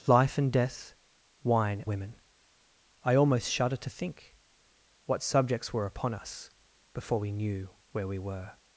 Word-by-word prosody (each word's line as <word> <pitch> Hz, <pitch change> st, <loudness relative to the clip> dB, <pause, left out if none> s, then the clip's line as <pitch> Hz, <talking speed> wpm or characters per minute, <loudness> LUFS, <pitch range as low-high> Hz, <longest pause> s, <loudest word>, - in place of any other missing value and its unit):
Life 130 Hz, +3 st, +7 dB
and 140 Hz, -2 st, +3 dB
death 125 Hz, -1 st, 0 dB, 0.5 s
wine 110 Hz, -4 st, +2 dB
women 100 Hz, +1 st, -6 dB, 0.8 s
I 125 Hz, +1 st, +5 dB
almost 140 Hz, -4 st, +5 dB
shudder 125 Hz, +1 st, +2 dB
to 120 Hz, -, -7 dB
think -, -, -9 dB, 0.7 s
what -, -, 0 dB
subjects 125 Hz, -3 st, +2 dB
were 110 Hz, -4 st, -1 dB
upon 95 Hz, -, -4 dB
us -, -, -11 dB, 0.4 s
before 120 Hz, -, -2 dB
we 105 Hz, 0 st, -4 dB
knew 100 Hz, -2 st, -4 dB, 0.2 s
where 100 Hz, -3 st, -4 dB
we 95 Hz, 0 st, -5 dB
were! 95 Hz, -1 st, -8 dB
115 Hz, 145 wpm, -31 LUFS, 100-125 Hz, 0.8 s, Life